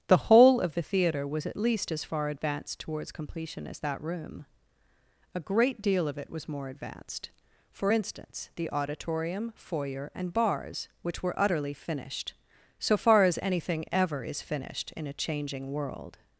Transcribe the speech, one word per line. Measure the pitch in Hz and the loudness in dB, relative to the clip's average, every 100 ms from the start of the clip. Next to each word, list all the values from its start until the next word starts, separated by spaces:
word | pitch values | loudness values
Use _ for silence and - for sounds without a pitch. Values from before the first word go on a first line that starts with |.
| - | 4
The | 180 | 4
whole | - 220 262 254 | 8 10 12 8
of | 165 | 0
the | 170 | -2
theatre | 165 190 175 147 143 | -2 2 2 0 -2
was | 151 | -4
at | 165 - | -4 -2
least | 233 226 - | 0 0 -2
as | 156 | -6
far | - 156 147 | -4 -4 -2
advanced | 147 151 147 - - | -4 -4 -4 -8 -10
towards | - 156 151 | -6 -6 -6
completion | - 151 165 165 - 147 | -8 -8 -6 -8 -8 -10
as | - | -6
that | 147 139 | -6 -4
room. | 156 175 - - 147 _ _ _ _ _ _ _ _ 180 | -4 -6 -6 -12 -14 _ _ _ _ _ _ _ _ -10
A | |
great | - 202 262 240 | -2 2 2 2
deal | 202 185 156 | 0 2 0
of | 143 | -4
it | - | -8
was | 160 - | -8 -6
more | 143 135 | -6 -6
advanced; | 135 - - - - - _ _ _ _ | -8 -10 -12 -12 -12 -12 _ _ _ _
for | - 196 | -2 2
instance, | 220 - - - - - | 2 0 -8 -12 -14 -12
the | - 165 | -6 -4
auditorium, | 147 143 151 - 160 165 190 226 | -2 -4 -4 -4 -2 -2 -4 -6
foyer, | - - 160 139 135 139 | -10 -6 -4 -4 -6 -8
and | - 180 | -6 -2
bars, | 226 226 143 76 - - _ | 2 2 0 -4 -10 -12 _
which | 175 - | -6 -2
were | 180 - | -4 2
utterly | 202 160 143 | 2 2 -2
finished, | 143 - 147 - - - - _ - _ _ | -6 -4 -6 -6 -10 -10 -14 _ -20 _ _
so | - 208 | 0 4
far | 233 220 | 6 8
as | 185 - | 6 4
anything | 196 180 - 160 - | -2 -2 -2 -4 -2
ever | 190 180 143 | 0 0 -2
is | 123 143 | -6 -8
finished | - 147 - - - - | -6 -6 -6 -8 -8 -6
in | 151 | -8
a | |
changing | - - 147 143 139 135 | -4 -4 -4 -4 -6 -6
world. | 143 143 - 80 - _ | -4 -4 -6 -12 -14 _